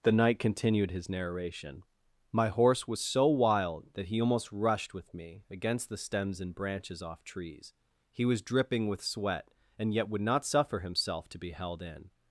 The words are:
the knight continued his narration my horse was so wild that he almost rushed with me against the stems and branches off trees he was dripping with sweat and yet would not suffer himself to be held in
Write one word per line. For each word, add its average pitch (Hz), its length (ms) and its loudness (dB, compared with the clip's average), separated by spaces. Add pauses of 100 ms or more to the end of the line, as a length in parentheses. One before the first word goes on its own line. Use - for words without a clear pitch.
the 113 80 6
knight 113 280 4
continued 107 520 2
his 92 180 -6
narration 87 720 -6 (480)
my 113 180 2
horse 120 380 4
was 113 140 -2
so 135 260 4
wild 107 680 2
that 98 140 -6
he 110 140 0
almost 117 300 2
rushed 104 420 2
with 92 200 -12
me 85 360 -14
against 110 400 -2
the 107 80 -6
stems 98 420 -2
and 90 160 -6
branches 98 460 -6
off 82 220 -10
trees 82 500 -12 (360)
he - 160 -2
was 123 160 2
dripping 123 460 0
with 98 160 -2
sweat 101 460 -4 (280)
and 110 160 0
yet 107 160 2
would 104 120 -2
not 123 240 0
suffer 147 340 2
himself 87 500 -4
to - 80 -16
be 87 140 -8
held 87 300 -6
in 80 300 -12 (200)